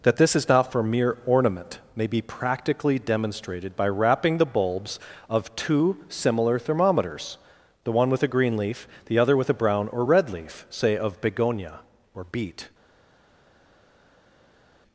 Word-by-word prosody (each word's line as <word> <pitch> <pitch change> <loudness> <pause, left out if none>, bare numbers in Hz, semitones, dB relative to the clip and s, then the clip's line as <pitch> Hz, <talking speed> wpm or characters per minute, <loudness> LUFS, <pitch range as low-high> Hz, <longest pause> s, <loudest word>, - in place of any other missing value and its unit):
That 120 -1 +4
this 160 -1 +6
is 150 -4 0
not 130 0 +5
for 125 - 0
mere 120 +2 0
ornament 120 -9 +1 0.2
may 110 0 -2
be 115 0 -2
practically 130 +5 -2
demonstrated 105 -5 -4
by 100 - 0
wrapping 115 - +2
the 165 - +6
bulbs 95 - -3 0.3
of 110 -1 -3
two 160 +8 +1
similar 115 0 +1
thermometers, 155 - 0 0.5
the - - -3
one 120 +3 +3
with 130 +2 0
a - - +4
green 125 -3 +1
leaf, 105 +4 -5 0.2
the 115 +1 +1
other 135 +4 +5
with 130 +2 -1
a 145 - +3
brown 105 -2 0
or 120 +1 -3
red 160 +5 +4
leaf, 80 -4 -12
say 105 - 0
of 105 -5 -5
begonia 105 -7 -2 0.3
or 95 - -11
beet. 95 0 -8
115 Hz, 155 wpm, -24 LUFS, 105-130 Hz, 0.5 s, this